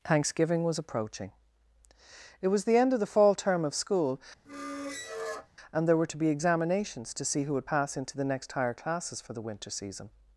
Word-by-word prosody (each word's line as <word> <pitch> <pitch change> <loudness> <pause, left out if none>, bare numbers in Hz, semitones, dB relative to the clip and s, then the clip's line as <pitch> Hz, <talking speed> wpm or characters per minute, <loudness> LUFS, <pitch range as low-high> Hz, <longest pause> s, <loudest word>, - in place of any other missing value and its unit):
Thanksgiving 165 +2 +2
was 165 -1 0
approaching. 110 - -6 1.1
It 185 - +1
was 200 0 +2
the 230 0 +6
end 255 +2 +6
of 255 - +2
the 205 - +1
Fall 205 -1 +7
term 190 -3 +1
of 145 -1 -2
school, 150 -9 +1 1.5
and 160 +2 +1
there 165 - +7
were 165 0 +2
to 155 -1 -8
be 160 0 +2
examinations 165 - 0
to 140 - -5
see 145 +2 +1
who 145 +1 -3
would 130 - -2
pass 140 -2 0
into 135 -1 -7
the 140 - -1
next 135 -1 -3
higher 125 -3 -1
classes 160 -5 -5
for 125 - -13
the 115 - -9
Winter 110 -2 -10
season. 100 0 -8
155 Hz, 190 wpm, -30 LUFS, 130-175 Hz, 1.5 s, Fall